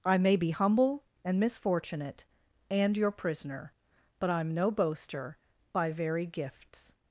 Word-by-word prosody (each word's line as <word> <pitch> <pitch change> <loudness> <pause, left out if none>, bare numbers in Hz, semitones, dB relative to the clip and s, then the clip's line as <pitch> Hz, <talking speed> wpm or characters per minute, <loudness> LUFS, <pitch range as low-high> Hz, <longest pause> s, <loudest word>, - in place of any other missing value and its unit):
I 185 +1 +5
may 190 +1 +6
be 170 -4 +1
humble, 250 - +4 0.2
and 185 +1 +1
misfortunate, 180 - -1 0.5
and 200 +1 +3
your 210 -1 +3
prisoner; 155 -6 -6 0.5
but 185 - 0
I'm 165 -2 0
no 185 +6 +2
boaster, 155 - -2 0.4
by 170 -4 +1
very 165 +1 -2
gifts." 155 -6 -10
175 Hz, 135 wpm, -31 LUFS, 160-200 Hz, 0.5 s, may